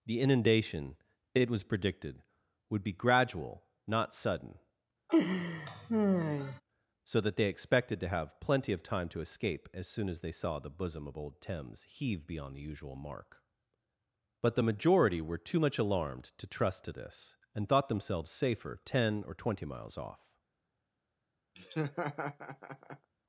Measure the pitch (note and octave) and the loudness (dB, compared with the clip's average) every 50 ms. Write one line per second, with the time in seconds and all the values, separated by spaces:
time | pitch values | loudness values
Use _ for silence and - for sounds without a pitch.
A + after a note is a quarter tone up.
0 | _ - A2+ A#2 C3 C3+ C3+ B2 G#2+ A2+ A2 A2+ G#2+ - - E2 C#2+ C2+ C#2 _ | _ -2 0 4 6 6 6 8 8 8 8 8 6 2 -4 -6 -6 -6 -10 _
1 | _ _ _ _ _ _ _ B2+ B2 A#2 A#2+ G2+ - - A#2 G2+ F#2 G2 F2+ - | _ _ _ _ _ _ _ 4 4 6 2 -2 0 -2 -2 2 2 0 0 -2
2 | - D2+ C2 - _ _ _ _ _ _ _ _ _ _ A2 G#2 F#2+ G#2+ E2+ - | -8 -10 -10 -10 _ _ _ _ _ _ _ _ _ _ -2 -2 0 -2 -4 0
3 | - A#2+ B2 B2+ B2+ A#2+ - E2+ C#2+ A#1+ G#1+ - _ _ _ _ _ - G#2+ A2+ | 4 6 6 6 6 4 0 -8 -8 -8 -10 -14 _ _ _ _ _ 0 0 0
4 | A2 - - - - A2+ F2+ D#2 B1+ A1+ - - _ _ _ _ _ _ _ _ | 0 0 -6 -4 -2 -2 -2 -2 -4 -12 -16 -20 _ _ _ _ _ _ _ _
5 | _ _ - E4 - F3+ F#3 F#3 F3 E3+ E3 D#3+ D3+ C#3+ - - - - A3+ A3 | _ _ 4 4 4 4 0 -2 -2 -4 -6 -8 -10 -12 -14 -14 -6 -2 2 4
6 | G#3 G3 F#3+ F3 E3 D#3 D3 C#3+ C#3 C3+ C3 C3 _ _ _ _ _ _ _ _ | 4 4 4 4 2 0 -2 -2 -4 -6 -10 -14 _ _ _ _ _ _ _ _
7 | _ - - A#2 G2 G#2+ F#2+ - A2 G2+ F2+ - - - C3+ B2+ A#2+ - A2+ F2 | _ 0 0 2 2 2 2 2 2 2 0 -4 0 2 2 2 4 2 -4 -2
8 | F#2 F2 F2+ E2+ D#2 D2 - _ - - C#3+ C3 B2+ - G2 F2 - - A2 F#2+ | -2 -2 0 -2 -2 -4 -10 _ 0 0 0 2 2 0 -2 -2 -2 -4 -2 -2
9 | F2 E2 - F2 D#2 - - - - G2+ D#2 C#2+ _ - - F#2 F2+ - - A#2 | -2 -2 -6 -8 -8 -8 -8 -4 -2 -2 -2 -2 _ -12 -12 -10 -10 -8 -4 -4
10 | G#2 F#2+ E2+ E2 - E2 D#2+ - - F2 D#2 C#2+ C2+ D2 C#2+ E2+ F#2 F2 D#2 D#2 | -2 -2 -4 -4 -6 -8 -8 -4 -4 -4 -4 -4 -8 -12 -8 -6 -6 -4 -4 -8
11 | D2 C#2+ C#2 D2+ D2 D2 C#2 _ - - F#2+ D#2 C2+ A#1+ A1 - - - - - | -10 -10 -8 -8 -10 -10 -10 _ -10 -8 -8 -8 -8 -10 -14 -18 -20 -20 -10 -6
12 | D3 B2+ G2+ E2 D2+ - E2 D#2 C#2 C#2 C2+ C#2 C#2+ D2+ D2+ C#2+ D#2 C#2 C2+ C2+ | -4 -2 -2 -4 -6 -8 -8 -8 -8 -10 -10 -10 -10 -10 -10 -10 -12 -12 -12 -10
13 | C#2+ D2 B1+ G1+ - _ - _ _ _ _ _ _ _ _ _ _ _ _ _ | -10 -10 -10 -12 -14 _ -20 _ _ _ _ _ _ _ _ _ _ _ _ _
14 | _ _ _ _ _ _ _ _ - A#2+ A2+ - A2+ A2+ G#2+ G#2 - D#3+ F#3+ F#3 | _ _ _ _ _ _ _ _ -2 0 2 4 2 2 0 2 4 6 6 8
15 | C#3 G#2 F2 E2 D#2 D#2+ E2+ E2 _ - - E3+ D#3 C#3+ - - A2+ G2+ G2+ F2+ | 6 6 4 0 -2 -4 -6 -6 _ -2 0 2 2 2 2 0 0 2 2 2
16 | D#2+ C#2+ B1+ B1+ - - _ - - - - - A#2 F#2+ - - - F2 D2+ C2 | 0 -2 -6 -10 -12 -16 _ -16 -14 -14 -2 0 0 0 0 -4 -12 -12 -10 -10
17 | A1+ - - - - - - _ _ _ _ A2 G#2 - C3+ C#3 - - A#2 G2+ | -12 -12 -14 -16 -18 -20 -20 _ _ _ _ -6 0 4 4 4 4 2 -2 -2
18 | - - G2+ E2 D#2 - - - C#3+ B2+ A2+ - - C2+ A#1 - _ - - C3 | 0 -2 -4 -4 -4 -6 -4 -2 0 0 0 -2 -4 -12 -12 -10 _ -2 0 2
19 | A#2 A2 G#2+ G#2 G2 - F#2+ - - B2 G#2 - D#2 D2 C2 A#1 A1 A1 - - | 2 2 0 -2 -6 -8 -12 -4 -2 -4 -2 -2 -6 -10 -8 -10 -12 -12 -10 -10
20 | B1 G1+ G1+ _ _ _ _ _ _ _ _ _ _ _ _ _ _ _ _ _ | -10 -10 -12 _ _ _ _ _ _ _ _ _ _ _ _ _ _ _ _ _
21 | _ _ _ _ _ _ _ _ _ _ _ - - - - D#3+ D#3 C#3+ - - | _ _ _ _ _ _ _ _ _ _ _ -20 -20 -6 -2 -2 -2 -2 -2 -4
22 | E3 D3 C#3+ - D3 C#3+ C#3+ _ D3+ - C#3+ _ - - - - - - C#3+ - | -4 -4 -4 -4 -6 -6 -8 _ -14 -16 -14 _ -16 -18 -18 -18 -16 -18 -18 -18
23 | _ _ _ _ _ | _ _ _ _ _